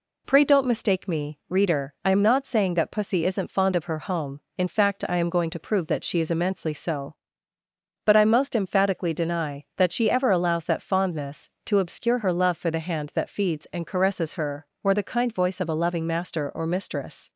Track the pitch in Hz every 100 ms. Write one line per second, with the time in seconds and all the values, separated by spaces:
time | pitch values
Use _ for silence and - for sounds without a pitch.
0 | _ _ - 277 294 277 262 233 - 190
1 | - 160 147 151 _ 185 196 147 139 _
2 | 190 196 208 269 - 226 190 175 147 -
3 | 202 180 175 196 170 - 190 185 - 156
4 | - 175 139 139 _ - 180 - 202 -
5 | - 180 170 175 165 160 - 208 160 143
6 | - 170 160 165 180 190 160 151 - 147
7 | 139 - _ _ _ _ _ _ _ _
8 | - 214 214 233 277 220 190 196 196 185
9 | 175 160 165 170 151 143 - - 180 -
10 | 226 247 254 180 175 170 - - - 190
11 | 190 160 139 - - _ - 202 180 -
12 | 233 240 214 175 180 170 175 160 160 160
13 | 147 - 151 - 196 156 - 175 165 180
14 | 190 - 160 - 147 143 _ _ 196 196
15 | - 240 247 202 180 - 165 160 170 170
16 | 165 165 180 160 143 - 165 180 - 156
17 | 147 - -